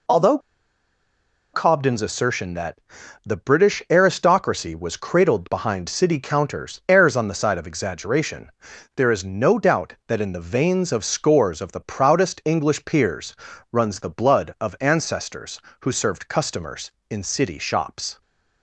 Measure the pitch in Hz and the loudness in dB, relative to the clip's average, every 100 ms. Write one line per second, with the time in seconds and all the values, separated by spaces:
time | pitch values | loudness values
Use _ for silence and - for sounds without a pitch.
0 | - 165 185 285 _ _ _ _ _ _ | 2 4 4 2 _ _ _ _ _ _
1 | _ _ _ _ _ - 175 156 135 117 | _ _ _ _ _ 0 2 2 0 0
2 | 101 - 123 - 92 87 82 - _ - | -4 -2 -2 -2 -6 -6 -8 -10 _ -20
3 | - - 107 101 - 151 202 - - 165 | -20 -18 -6 -6 2 4 4 2 2 4
4 | 190 - 170 190 - 98 85 82 85 - | 4 4 2 2 0 -6 -6 -8 -8 -8
5 | - 175 180 107 87 92 117 95 85 - | -2 2 4 2 -2 -4 -2 -4 -6 -2
6 | 180 151 - 147 147 78 65 - - 190 | 0 0 -2 -2 0 -4 -10 -8 4 6
7 | 165 120 107 95 110 90 82 - 101 90 | 6 2 -2 -2 0 0 -6 -8 -8 -8
8 | 98 143 147 69 55 _ - - _ - | -2 -2 -2 -10 -16 _ -20 -20 _ 0
9 | 123 104 95 95 139 226 180 117 82 - | 0 0 -2 0 2 4 2 0 -4 -16
10 | _ 110 101 90 85 120 170 185 180 117 | _ -4 -2 -6 -4 0 2 0 0 -2
11 | - - 151 151 101 80 95 92 - - | -4 -2 4 4 4 -2 -10 -10 -12 0
12 | 135 170 180 - 156 165 147 143 - 160 | 4 4 2 -2 -2 0 0 -2 0 0
13 | 107 65 - - - - _ 117 113 98 | 0 -2 -14 -18 -20 -20 _ 0 0 -2
14 | 92 80 120 127 80 - 107 90 135 160 | -10 0 2 2 0 -8 -8 -2 0 0
15 | - 90 - - - - - _ 135 120 | -2 -8 -8 -14 -14 -18 -20 _ -4 -2
16 | 110 90 - 175 - 95 76 60 - _ | -2 -4 -4 -4 -4 -8 -10 -12 -16 _
17 | _ 107 90 - 120 73 - 104 73 - | _ -8 -6 -2 -2 -2 -2 -2 -4 -8
18 | - - _ _ _ _ | -12 -12 _ _ _ _